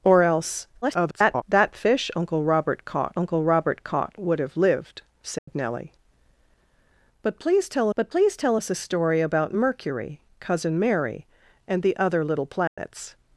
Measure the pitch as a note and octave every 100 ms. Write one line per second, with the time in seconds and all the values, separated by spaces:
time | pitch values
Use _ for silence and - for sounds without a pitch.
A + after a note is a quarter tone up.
0 | G3 F#3 E3+ D#3+ - - - - C4 F#3
1 | E3 - G#3 B2 - G3 G3+ - G#3 C4
2 | - D#3 E3+ D#3+ D3+ D#3+ D3+ - - D3
3 | - - F3 E3 D#3 E3 D#3 - - C#3+
4 | - - F3 D#3+ C3+ D#3+ F#3+ C3 - -
5 | _ _ - - - D3 A#2+ A#2+ - _
6 | _ _ _ _ _ _ _ _ _ _
7 | _ _ A3 - D#4+ F#4+ F4+ C#4+ G#3+ G#3
8 | G#3+ F4 G4+ - C#4 A3 - F#3 - F3
9 | E3 D#3+ D#3+ D#3 D#3 G3+ B3+ B3+ D3+ B2+
10 | D3 D3 _ _ - F3 E3+ D#3+ A3+ F#3
11 | B2+ - - _ _ _ - F3+ F#3+ -
12 | F#3+ E3 D3+ D#3 D#3 - F3 - - -
13 | - - _